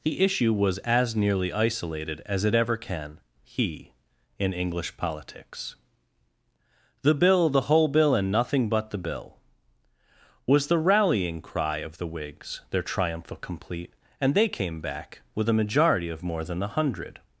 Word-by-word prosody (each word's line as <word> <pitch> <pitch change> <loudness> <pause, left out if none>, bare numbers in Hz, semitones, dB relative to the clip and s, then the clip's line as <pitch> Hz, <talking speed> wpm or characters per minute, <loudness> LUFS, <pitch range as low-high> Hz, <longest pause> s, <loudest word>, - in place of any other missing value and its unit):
The 155 +2 -1
issue 190 -13 +4
was 100 -2 +1
as 120 0 +2
nearly 100 -4 +1
isolated 85 -9 -2
as 100 -1 -2
it 105 +2 +3
ever 115 0 +3
can 80 -10 -8 0.2
he 60 - -4 0.5
in 95 -1 0
English 90 -1 -4
politics." 80 -3 -7 1.3
The 150 +3 +6
Bill, 175 +2 +5
the 135 -1 +3
whole 155 +4 +4
Bill, 150 0 +4
and 95 -1 +1
nothing 120 +3 +2
but 110 0 0
the 105 - -5
Bill," 90 -3 -7 1.1
was 145 +2 +4
the 170 - +3
rallying 160 - +3
cry 75 -1 -3
of 80 +1 -8
the 85 - -5
Whigs. 75 -3 -8
Their - - 0
triumph 85 -2 -3
complete, 85 0 -8 0.3
and 135 +1 +2
they 220 +2 +5
came 85 - -4
back - - -8
with 110 0 -2
a 115 - +4
majority 110 - +3
of 80 -1 -7
more 85 -2 -4
than 85 +1 -5
The 100 +2 -2
hundred. 135 - -3
105 Hz, 160 wpm, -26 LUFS, 85-135 Hz, 1.3 s, The